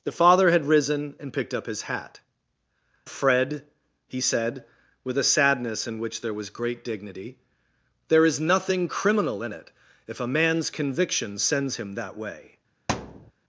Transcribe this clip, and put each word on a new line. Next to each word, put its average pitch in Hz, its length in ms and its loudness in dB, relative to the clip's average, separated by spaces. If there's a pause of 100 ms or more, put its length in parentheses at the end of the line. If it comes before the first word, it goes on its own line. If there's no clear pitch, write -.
The 143 80 -4
father 180 380 6
had 165 160 2
risen 147 540 2
and 139 140 -10
picked 127 200 -4
up 117 140 -6
his 107 160 -8
hat. - 380 -10 (840)
"Fred," 135 580 0 (420)
he 131 140 -8
said, 123 460 -2 (400)
with 127 120 -2
a 131 60 0
sadness 123 640 0
in 113 100 -6
which 110 220 -6
there 113 140 -4
was 104 160 -6
great 120 340 -6
dignity, 104 540 -8 (720)
"there 160 160 8
is 143 160 2
nothing 185 480 2
criminal 170 520 0
in 110 120 -6
it 80 180 -16 (360)
if - 120 -10
a 120 80 -2
man's 160 420 0
conviction 131 680 -2
sends 139 400 -2
him 101 160 -8
that 101 240 -8
way. 92 400 -12 (920)